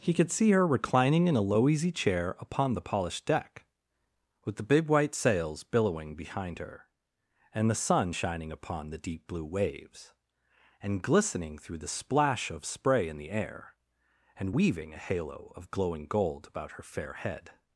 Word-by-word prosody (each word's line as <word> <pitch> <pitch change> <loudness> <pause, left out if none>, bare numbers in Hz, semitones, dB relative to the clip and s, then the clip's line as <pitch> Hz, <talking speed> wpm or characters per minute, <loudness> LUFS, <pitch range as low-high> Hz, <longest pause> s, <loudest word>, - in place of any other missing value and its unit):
He 175 - +1
could 170 -1 +4
see 220 +4 +5
her 190 -2 +7
reclining 135 +3 +4
in 170 - +4
a 110 - +4
low 105 +7 +4
easy 155 +4 +2
chair 95 - 0
upon 135 -2 -1
the - - -4
polished - - -3
deck, - - -2 0.8
with 105 - -5
the 110 - -7
big 145 +9 +4
white 150 -1 +4
sails 80 -3 +1
billowing 80 -10 0
behind 90 +1 -8
her, - - -13 0.6
and 110 +1 +2
the 110 - +2
sun 90 - +2
shining 80 -1 -4
upon 75 0 -9
the 80 - -12
deep 85 -3 -8
blue 85 -3 -7
waves, 95 +6 -5 0.7
and 100 -2 -4
glistening 90 - +2
through 85 +2 -11
the 75 - -11
splash 140 -5 +1
of 80 -2 -11
spray 130 - +1
in 75 - -10
the 75 +3 -12
air, 105 -2 -6 0.6
and 95 -1 -5
weaving 140 - +1
a - - -14
halo - - -6
of 90 +1 -17
glowing 85 -6 -3
gold 90 -6 -1
about - - -10
her - - -14
fair - - -8
head. - - -8
100 Hz, 175 wpm, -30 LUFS, -, 0.8 s, her